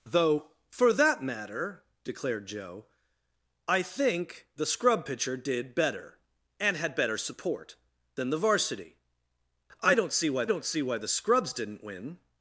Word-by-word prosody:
"Though, 155 -2 +2 0.2
for 245 -2 +5
that 300 - +4
matter," 105 -6 -6 0.2
declared 105 -4 -5
Joe, 100 0 -11 0.8
"I 190 - +4
think 180 -3 -2
the 155 - -3
scrub 240 +4 +3
pitcher 130 -1 -3
did 125 -1 -4
better, - - -1 0.4
and - - +3
had - - -3
better - - +1
support, - - -5 0.4
than 130 - -3
the 155 - 0
'varsity. 210 - +1 0.8
I - - +7
don't - - +1
see 160 -2 +3
why 130 - -1
don't 215 -7 -1
see 155 - 0
why 125 -4 -2
the 110 0 -9
scrubs 245 +4 +3
didn't 105 0 -8
win." 105 - -11
150 Hz, 150 wpm, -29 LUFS, 115-185 Hz, 0.8 s, I